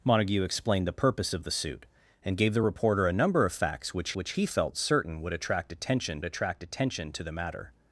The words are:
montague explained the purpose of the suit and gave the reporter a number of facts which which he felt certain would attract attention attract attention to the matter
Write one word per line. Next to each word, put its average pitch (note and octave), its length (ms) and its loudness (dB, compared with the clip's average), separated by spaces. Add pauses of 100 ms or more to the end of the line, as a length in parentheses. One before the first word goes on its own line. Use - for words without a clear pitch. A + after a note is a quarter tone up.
montague G#2 380 4
explained F#2 460 0
the E2+ 60 -2
purpose - 380 0
of E2 120 -4
the - 80 -6
suit - 340 -6 (380)
and F#2+ 140 -2
gave G#2+ 160 4
the A2+ 100 4
reporter G2+ 440 4
a F2 60 4
number D3 320 4
of F2+ 80 2
facts - 420 -4
which F2 200 -4
which F#2 180 -4
he G3+ 140 0
felt E2 320 -2
certain E2+ 440 0
would E2+ 120 -4
attract F2 400 -4
attention E2+ 520 -2
attract F2 400 -4
attention E2+ 480 -4
to - 120 -8
the D#2 80 -6
matter E2+ 400 -8 (200)